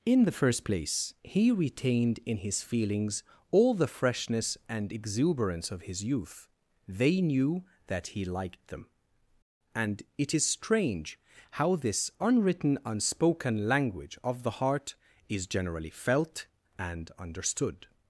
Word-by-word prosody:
In 245 +1 +7
the - - +2
first 120 -4 +2
place, 90 -9 -1
he 220 +6 +4
retained 125 - +1
in 115 -2 -2
his 100 0 -1
feelings 105 -2 -1 0.3
all 235 +7 +7
the 155 - +2
freshness 115 -3 0
and 110 -3 -5
exuberance 110 - -1
of 90 -3 -8
his 95 +3 -6
youth; 125 -3 -4 0.4
they 135 - +3
knew 160 +2 +2 0.2
that 90 -2 -4
he 100 -3 -5
liked 90 0 -7
them; - - -13 0.8
and 110 -2 -2
it 145 +2 0
is 155 - +5
strange 130 - +1 0.3
how 175 +6 +2
this 110 - 0
unwritten, 185 - +4
unspoken 110 0 +1
language 120 - 0
of 125 0 -4
the 115 -4 -2
heart 135 +1 0 0.3
is 95 -3 -3
generally 85 -6 -4
felt 155 +6 0 0.3
and 85 -3 -7
understood. 85 -3 -3
120 Hz, 135 wpm, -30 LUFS, 100-150 Hz, 0.8 s, In